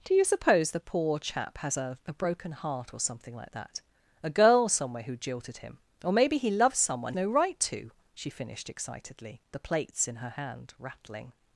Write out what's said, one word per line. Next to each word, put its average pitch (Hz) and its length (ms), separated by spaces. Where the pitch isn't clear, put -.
"Do 381 120
you 381 80
suppose 190 480
the 170 80
poor 156 400
chap - 400
has 147 180
a 127 300
a 160 60
broken 175 400
heart, 131 400
or 117 60
something 120 360
like - 160
that? - 300
A 165 60
girl 226 380
somewhere 123 360
who 127 120
jilted 123 420
him? - 200
Or 180 80
maybe 277 280
he 240 100
loves 220 300
someone 120 340
no 185 120
right 294 340
to!" - 320
she - 160
finished - 380
excitedly, - 720
the 147 80
plates - 480
in 120 80
her 120 140
hand 123 480
rattling. 120 540